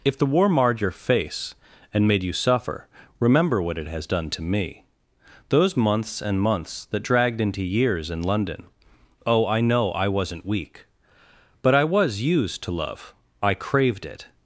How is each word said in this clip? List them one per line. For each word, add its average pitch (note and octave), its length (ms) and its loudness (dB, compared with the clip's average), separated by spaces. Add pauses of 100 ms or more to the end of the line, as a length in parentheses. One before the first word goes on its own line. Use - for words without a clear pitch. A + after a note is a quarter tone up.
If C#3 140 0
the C#3+ 80 2
war E3 240 2
marred B2 320 2
your G2 100 0
face - 600 -4 (400)
and G#2 140 4
made G2+ 160 2
you F2+ 100 -4
suffer, - 540 -2 (320)
remember B2+ 420 4
what E2+ 160 -2
it D#2 100 -6
has D#2+ 200 -6
done E2 240 -2
to - 100 -8
me. F2+ 440 -4 (640)
Those F3 280 2
months A2 440 0
and G2 200 0
months G2+ 500 -2
that G#2 100 -2
dragged B2 380 0
into G2 240 -2
years F#2 460 0
in E2 140 -4
London. F#2+ 420 -2 (600)
Oh, A2+ 200 2
I A2 160 0
know A#2 300 2
I F2+ 160 -2
wasn't F#2+ 380 -4
weak. F#2 400 -6 (760)
But C3 140 4
I C#3+ 80 4
was D#3 380 0
used C#3 420 0
to - 80 -6
love. D#2 420 -8 (300)
I G2+ 100 2
craved B2+ 520 0
it. - 200 -14 (200)